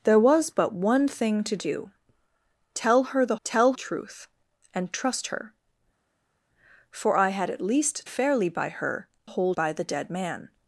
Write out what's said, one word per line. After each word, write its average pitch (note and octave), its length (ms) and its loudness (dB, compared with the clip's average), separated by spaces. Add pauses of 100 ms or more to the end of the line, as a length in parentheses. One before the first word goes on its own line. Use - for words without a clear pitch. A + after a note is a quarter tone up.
There A3 160 6
was D4+ 300 6
but - 240 0
one A3+ 340 2
thing A3 360 -2
to G#3+ 120 -4
do D#3 360 -6 (800)
tell B3 300 4
her C4 220 0
the A3 180 -2
tell A#3+ 300 4
truth, - 540 -10 (460)
and F3+ 180 -4
trust - 360 -4
her; - 260 -10 (1400)
for - 260 0
I F#3+ 120 4
had F#3+ 220 -2
at - 100 -8
least C4+ 460 -2
fairly B3 460 0
by D3 200 -4
her - 380 -6 (160)
whole F#3 300 -2
by D#3+ 180 -2
the F3 100 -6
dead C#3+ 260 -6
man. E3 400 -8 (200)